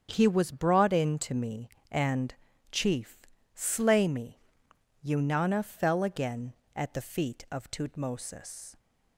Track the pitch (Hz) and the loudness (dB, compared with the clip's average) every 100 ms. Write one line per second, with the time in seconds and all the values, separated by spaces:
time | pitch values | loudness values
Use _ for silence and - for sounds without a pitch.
0 | - - 220 185 175 131 165 185 202 180 | -6 4 4 4 0 0 4 4 6 4
1 | 156 151 - 127 117 110 117 - _ 147 | 2 -2 -2 -2 -4 -6 -12 -20 _ 0
2 | 139 131 127 - _ _ _ - 208 143 | 0 0 -2 -8 _ _ _ -2 0 0
3 | 110 - - _ _ - - - 220 214 | -4 -18 -20 _ _ -8 -6 0 4 4
4 | 190 131 120 - _ _ _ _ _ _ | 4 -2 -6 -16 _ _ _ _ _ _
5 | 143 147 143 151 180 208 208 - 165 170 | -2 0 2 2 2 0 -4 -2 0 2
6 | 196 180 127 120 123 - _ - 143 135 | 0 -2 -4 -4 -10 -14 _ -8 -6 -6
7 | - - 139 117 - 139 - - 147 - | -6 -4 -4 -4 -10 -10 -10 -8 -6 -4
8 | 135 123 - - - - - - _ _ | -6 -6 -10 -14 -16 -16 -18 -20 _ _
9 | _ | _